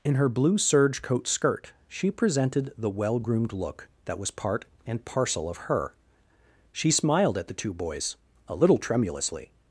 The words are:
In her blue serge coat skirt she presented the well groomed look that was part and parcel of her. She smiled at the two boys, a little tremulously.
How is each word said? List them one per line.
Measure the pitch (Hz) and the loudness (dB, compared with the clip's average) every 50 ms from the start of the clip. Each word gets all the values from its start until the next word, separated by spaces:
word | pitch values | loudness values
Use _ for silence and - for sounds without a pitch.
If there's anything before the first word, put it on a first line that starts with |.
| _ | _
In | 147 139 | 2 2
her | 131 143 131 | 4 2 2
blue | 110 120 131 160 202 | 2 2 2 4 2
serge | 202 - - 151 143 139 139 131 - - | 2 2 4 6 6 6 4 2 -4 -2
coat | - 127 123 - | -2 -2 0 0
skirt | - - - - 143 117 - - - - _ _ | -2 -2 0 0 0 0 -2 -8 -20 -20 _ _
she | _ - - - 196 | _ -6 -2 -2 -2
presented | - - 233 214 147 139 131 131 131 143 135 139 - | 0 2 0 2 2 2 0 2 0 0 -2 -2 -8
the | - 110 104 | -4 -4 -4
well | 98 101 104 107 117 123 | -2 0 0 0 0 -2
groomed | 113 117 117 113 113 110 104 | 0 0 2 2 0 0 -2
look | 95 90 73 - - - _ _ _ _ | -4 -6 -6 -6 -12 -20 _ _ _ _
that | - 87 | -8 -6
was | 98 98 - | -4 -6 -8
part | - - - 98 101 120 - _ _ _ _ | -8 -4 -2 -2 -2 -2 -4 _ _ _ _
and | - 113 113 - | -8 -8 -8 -8
parcel | - - 131 127 - - - 78 | -4 -2 0 0 0 -2 -4 -4
of | 85 85 | -6 -8
her. | - - - 151 101 69 - _ _ _ _ _ _ _ _ _ _ _ _ _ _ _ _ | -10 -4 -2 -2 -2 -2 -4 _ _ _ _ _ _ _ _ _ _ _ _ _ _ _ _
She | _ - - 156 | _ -2 0 2
smiled | 151 - - 151 151 180 202 147 95 | 2 2 2 2 4 4 4 2 0
at | 95 87 | -2 -6
the | - 90 | -6 -10
two | - - 110 87 | -6 -6 -6 -6
boys, | 85 90 82 76 73 - - - _ _ _ _ _ _ | -4 -6 -6 -6 -6 -6 -8 -8 _ _ _ _ _ _
a | - - | -10 0
little | 80 156 180 160 110 | 2 6 6 6 4
tremulously. | - - 117 120 113 87 71 71 - - 82 69 65 _ _ _ _ _ | 2 0 2 2 2 0 -2 -4 -4 -4 -4 -8 -12 _ _ _ _ _